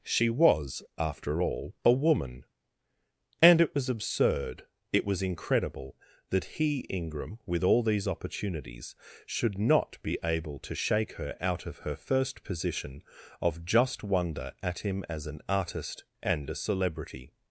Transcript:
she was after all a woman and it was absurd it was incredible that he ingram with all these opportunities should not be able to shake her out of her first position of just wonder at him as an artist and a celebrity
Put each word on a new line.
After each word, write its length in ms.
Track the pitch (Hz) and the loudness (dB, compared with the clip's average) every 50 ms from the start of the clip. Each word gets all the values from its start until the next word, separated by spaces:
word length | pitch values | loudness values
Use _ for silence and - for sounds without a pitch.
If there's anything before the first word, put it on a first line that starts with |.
| _ | _
she 260 | - - - 127 117 | -2 0 2 2 2
was 540 | 113 131 165 151 90 78 73 67 - - - - _ | 4 6 6 6 6 4 0 -6 -8 -10 -14 -16 _
after 460 | - 82 78 73 - - - 76 82 | -2 -2 -2 -2 -4 -4 -2 0 0
all 340 | 90 78 62 64 69 - - _ _ | 0 0 0 -4 -6 -10 -12 _ _
a 80 | 113 | 4
woman 520 | 127 131 143 165 151 98 69 64 62 64 - _ _ _ _ _ _ _ _ _ _ _ _ _ _ _ _ _ _ _ | 6 6 4 4 4 4 2 -4 -8 -12 -16 _ _ _ _ _ _ _ _ _ _ _ _ _ _ _ _ _ _ _
and 220 | 165 175 175 160 | 8 8 8 8
it 120 | 165 - - | 4 2 2
was 140 | 147 127 131 | -2 -2 0
absurd 800 | 120 110 - - - - 127 110 80 71 69 65 65 - - _ _ _ _ _ | -2 -2 -4 -8 0 2 2 4 4 2 -2 -4 -8 -10 -14 _ _ _ _ _
it 140 | - 104 - | 0 0 2
was 160 | 101 98 90 | 2 0 0
incredible 760 | 95 92 87 - - - 135 120 95 78 - - 65 67 - _ - _ _ _ _ _ | 0 -2 -2 -4 -2 0 0 0 0 -2 -6 -8 -10 -10 -12 _ -20 _ _ _ _ _
that 280 | - 131 - - - | 0 0 0 -2 -4
he 240 | - 156 151 147 135 - - | -2 -2 0 0 -2 -4 -4
ingram 480 | - 90 85 80 76 73 67 73 110 - _ | -4 -4 -4 -4 -4 -4 -6 -6 -8 -12 _
with 180 | - 87 85 82 | -2 0 2 4
all 180 | 92 107 120 | 4 4 4
these 260 | 113 110 107 104 95 101 | 4 2 0 2 0 -2
opportunities 840 | 82 - - 85 - - - 101 87 78 69 62 60 58 - - - _ - - - - - | -2 -2 -6 -8 -6 -4 -4 -4 -4 -4 -6 -8 -12 -12 -14 -16 -18 _ -20 -20 -20 -20 -14
should 340 | - - - - 113 98 95 | -8 -4 0 0 0 0 0
not 380 | 104 123 156 139 - _ - - | 2 4 4 4 2 _ -14 -8
be 160 | - 80 82 - | -4 -4 -4 -2
able 360 | - 85 82 82 80 78 71 69 | 0 0 -2 -2 -2 -6 -8 -8
to 160 | - - 69 | -8 -8 -8
shake 380 | - - - 110 110 110 - | -6 -2 0 0 0 0 -2
her 240 | - - 78 73 - - | -6 -6 -6 -6 -6 -4
out 240 | 87 92 90 - - | -2 -2 -2 -2 -4
of 140 | 85 73 - | -10 -10 -6
her 180 | - 78 71 | -4 -4 -4
first 480 | - - - 131 131 135 - - - _ | -4 -2 0 0 0 0 -2 -6 -12 _
position 580 | - 92 80 - 87 80 - - 73 67 - - - - - - - - _ | -6 -6 -2 -2 -2 -2 -2 -8 -8 -10 -12 -16 -18 -20 -20 -20 -20 -10 _
of 240 | - 87 78 85 85 | -2 -2 -2 -2 -4
just 400 | 87 104 113 127 127 - - - | 2 4 4 4 4 -2 -8 -2
wonder 500 | 101 95 90 90 85 76 65 65 65 - _ | 0 2 2 2 0 -2 -4 -6 -8 -8 _
at 180 | - 95 - - | -4 -4 -4 -2
him 220 | - 101 95 98 - - | -4 -2 -2 -2 -4 -6
as 180 | 82 78 71 | -6 -6 -6
an 140 | 76 73 - - - | -6 -8 -8 -2 0
artist 560 | 95 98 90 - - 82 71 - - - - _ _ _ | 0 0 0 -2 -4 -6 -6 -6 -12 -14 -16 _ _ _
and 280 | - 104 87 76 71 69 | -2 -2 -2 -2 -2 -4
a 40 | 71 | -6
celebrity 800 | - - - 101 95 95 92 78 78 71 - - 65 64 - _ _ _ _ | -4 -2 -2 0 0 0 0 -2 -4 -8 -8 -10 -12 -14 -16 _ _ _ _